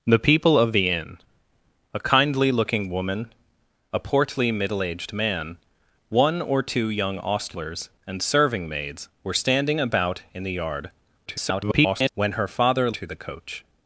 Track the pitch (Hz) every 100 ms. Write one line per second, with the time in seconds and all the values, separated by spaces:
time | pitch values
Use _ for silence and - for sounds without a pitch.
0 | - 113 - 156 165 143 117 107 90 87
1 | 80 87 _ _ _ _ _ _ _ 107
2 | - 131 147 135 135 120 107 110 95 90
3 | 95 101 113 _ _ _ _ _ _ 110
4 | - 139 143 - 120 110 98 101 90 85
5 | - 104 110 90 80 87 _ _ _ _
6 | _ 110 147 170 - 135 131 127 110 104
7 | 98 95 95 101 - 90 78 82 - _
8 | - 95 - 147 147 110 82 76 71 71
9 | - _ 98 90 - 131 143 156 127 107
10 | 90 92 - 92 95 90 80 71 78 _
11 | _ _ - - - 95 104 - 120 98
12 | 131 - 101 98 98 - 123 127 123 110
13 | 82 80 - 69 - - _ _